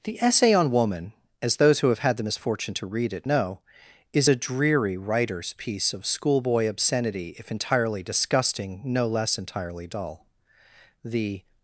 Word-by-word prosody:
The 215 0 -7
"Essay 245 0 +6
on 175 -9 +4
Woman," 105 -6 0 0.3
as 120 - +2
those 150 0 +6
who 135 - +4
have 115 -2 +1
had 130 -4 +1
the 115 - -5
misfortune 110 -1 -4
to - - -4
read 115 +4 -3
it 95 +6 -9
know, 130 -10 -1 0.5
is 145 -1 +5
a 145 - +7
dreary 130 -6 0
writer's 100 -3 -3
piece 100 -6 -2
of 100 0 -12
schoolboy 125 -6 +1
obscenity, 105 -4 -1
if - - -17
entirely 110 -2 -1
disgusting, 100 - 0
no 125 -2 -1
less 110 0 0
entirely 85 -3 -9
dull. - - -10 0.8
The 105 -5 -5
115 Hz, 160 wpm, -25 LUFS, 100-130 Hz, 0.8 s, a